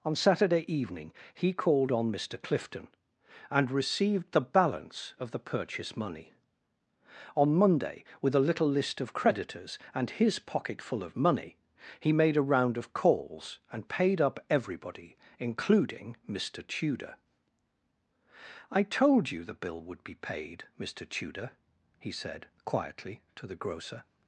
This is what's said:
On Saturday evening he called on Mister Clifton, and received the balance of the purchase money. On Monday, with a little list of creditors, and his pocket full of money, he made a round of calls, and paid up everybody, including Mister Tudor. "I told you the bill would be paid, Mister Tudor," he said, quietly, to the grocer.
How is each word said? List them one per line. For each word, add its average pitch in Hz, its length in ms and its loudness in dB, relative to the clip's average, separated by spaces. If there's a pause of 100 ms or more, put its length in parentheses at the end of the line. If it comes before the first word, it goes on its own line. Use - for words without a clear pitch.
On 156 120 -2
Saturday 170 520 4
evening 90 460 -4 (220)
he 185 180 0
called 139 380 2
on 117 180 2
Mister 101 260 -6
Clifton, - 520 -6 (640)
and 139 180 4
received 175 600 0
the 139 180 2
balance 131 720 0
of 123 100 -6
the 117 100 -8
purchase - 560 -6
money. 90 380 -8 (1000)
On 147 180 4
Monday, 165 500 4 (160)
with 139 140 2
a 139 140 4
little 160 200 2
list 139 320 0
of 123 160 -6
creditors, - 640 -2 (160)
and 127 180 -2
his - 280 2
pocket - 420 -6
full 110 220 -4
of 85 140 -10
money, 143 400 2 (420)
he 156 140 2
made 156 240 4
a 151 40 4
round 127 360 4
of - 160 -10
calls, 80 680 0 (140)
and 113 160 -10
paid 185 320 2
up 135 180 2 (100)
everybody, 92 680 -4 (200)
including 120 800 0 (100)
Mister - 380 -8
Tudor. - 540 -4 (1500)
"I 208 120 4
told 254 500 4
you 82 100 -8
the 85 100 -12
bill 82 300 -8
would 87 220 -12
be 85 100 -12
paid, 82 480 -10 (140)
Mister - 280 -10
Tudor," 95 460 -8 (480)
he 101 140 -10
said, - 340 -10 (160)
quietly, 92 580 -6 (140)
to - 120 -14
the 92 100 -10
grocer. 92 480 -8 (240)